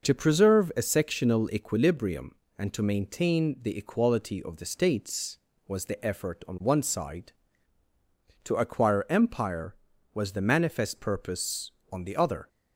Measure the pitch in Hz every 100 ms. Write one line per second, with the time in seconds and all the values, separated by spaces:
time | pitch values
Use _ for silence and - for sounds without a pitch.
0 | - 135 160 156 214 220 175 - 113 151
1 | 151 - 123 113 110 107 - 110 156 156
2 | 104 73 65 _ _ - 101 - 104 101
3 | 98 - 175 165 156 131 113 - - -
4 | 120 117 - 98 - 80 - - 180 117
5 | - - - - _ _ - 95 - 104
6 | 107 98 95 - - 92 104 151 - 101
7 | 73 78 - _ _ _ _ _ _ _
8 | _ _ _ _ - 117 120 - 110 101
9 | - 190 233 - 104 85 87 - _ _
10 | _ 107 101 101 101 151 165 - 107 -
11 | - 98 - 92 - - - _ _ 95
12 | 90 110 170 90 - _ _